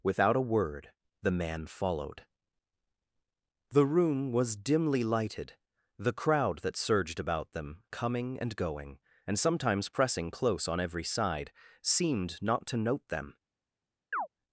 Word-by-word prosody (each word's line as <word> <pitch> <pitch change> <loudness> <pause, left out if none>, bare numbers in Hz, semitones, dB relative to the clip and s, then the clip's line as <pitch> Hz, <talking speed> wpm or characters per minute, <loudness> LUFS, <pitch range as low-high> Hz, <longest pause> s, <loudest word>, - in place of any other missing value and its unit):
Without 95 +1 +4
a 130 - +3
word 110 - -1 0.3
the 95 - +2
man 80 -3 -3
followed. - - -5 1.4
The 145 +3 +6
room 145 -4 +2
was 120 -2 +2
dimly 140 +4 +2
lighted. 110 -1 -2 0.4
The 120 - 0
crowd 150 -6 +1
that - - -4
surged - - +2
about - - -3
them, 80 +4 -10
coming 120 +2 -3
and 120 -2 -4
going, 75 -7 -6 0.3
and 100 +2 -1
sometimes 120 - +3
pressing 90 -11 +2
close - - +1
on 85 +2 -2
every 85 -2 -3
side, - - -1 0.3
seemed 100 - +3
not 115 +4 0
to - - -2
note 115 +5 -1
them. 75 -2 -6
110 Hz, 130 wpm, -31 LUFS, 85-130 Hz, 1.4 s, The